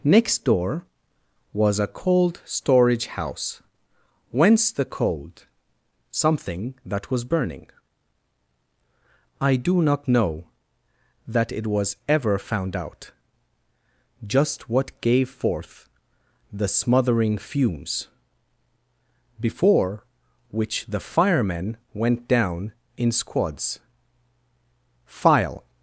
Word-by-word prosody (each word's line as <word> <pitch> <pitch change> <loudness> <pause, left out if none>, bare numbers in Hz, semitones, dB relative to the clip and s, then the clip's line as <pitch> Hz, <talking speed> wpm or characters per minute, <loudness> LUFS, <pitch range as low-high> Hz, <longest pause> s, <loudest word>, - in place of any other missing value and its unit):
Next 215 +10 +5
door 130 - 0 0.7
was 105 0 +2
a 105 - +2
cold 180 - +1
storage 125 -3 +3
house, - - -6 0.7
whence 220 - +6
the 140 -10 -2
cold. - - -4 0.7
Something 130 - 0
that 100 +3 -5
was 125 -2 0
burning 160 +7 -3 1.7
I 135 -1 +3
do 175 +8 +2
not 145 -1 +1
know 100 -10 +1 0.8
that 115 -1 0
it 110 +1 -5
was 105 -2 -1
ever 125 -10 +2
found 95 -3 -4
out - - -8 1.1
just 135 +1 0
what 130 +3 -1
gave 125 +2 +3
forth 130 -1 -5 0.6
the 105 0 -2
smothering 115 0 +3
fumes 110 - -2 1.3
before 115 - +2 0.5
which 110 +1 -3
the 105 0 -3
firemen 110 - +1 0.2
went 120 +3 -1
down 105 -5 0 0.2
in 120 -1 +1
squads. 115 - -2 1.3
File - - +2
120 Hz, 95 wpm, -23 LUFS, 105-140 Hz, 1.7 s, whence